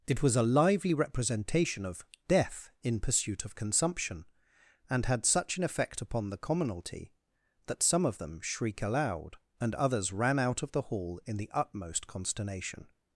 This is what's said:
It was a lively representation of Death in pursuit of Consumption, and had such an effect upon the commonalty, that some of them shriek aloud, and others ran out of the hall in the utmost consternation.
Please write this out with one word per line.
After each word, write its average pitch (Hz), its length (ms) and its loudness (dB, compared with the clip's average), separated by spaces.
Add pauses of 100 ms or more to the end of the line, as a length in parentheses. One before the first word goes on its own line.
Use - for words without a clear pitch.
It 135 160 2
was 127 120 6
a 120 80 6
lively 165 500 4
representation 127 920 0
of 90 200 -8 (220)
Death - 420 2 (120)
in 117 180 0
pursuit - 460 0
of 104 100 -12
Consumption, 107 720 -2 (640)
and 127 160 0
had 120 200 2
such - 320 2
an 185 60 0
effect - 380 -2
upon 107 280 -2
the 98 80 -6
commonalty, 107 760 -2 (560)
that - 160 -2
some 175 220 4
of 117 120 0
them 80 240 -8
shriek - 400 -4
aloud, 104 560 -2 (220)
and 113 160 -2
others 123 360 2
ran 120 280 2
out 123 240 0
of 143 80 -8
the 139 120 0
hall 87 420 -6
in 107 120 -4
the 104 140 -6
utmost 95 560 -4
consternation. 98 800 -6 (280)